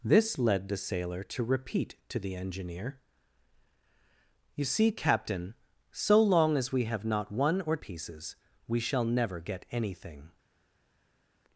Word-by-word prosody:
This 220 -5 +5
led 100 -6 +2
the 100 0 -2
sailor 90 -1 -4
to 120 - -3
repeat 130 +2 -1 0.2
to - - -3
the 95 -1 -5
engineer, 95 +7 -6 1.6
"You 145 - -1
see, 220 +12 +4
captain, 100 - 0 0.4
so 210 +1 +5
long 165 -8 +5
as 130 -1 -1
we 130 -2 +1
have 110 -2 -4
not 105 -2 -1
one 145 - +2
or 160 -2 0
pieces, 80 - -9 0.3
we 115 +1 +1
shall 120 +1 0
never 115 -7 0
get 90 +2 -7
anything!" 85 -9 -6
115 Hz, 135 wpm, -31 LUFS, 95-135 Hz, 1.6 s, This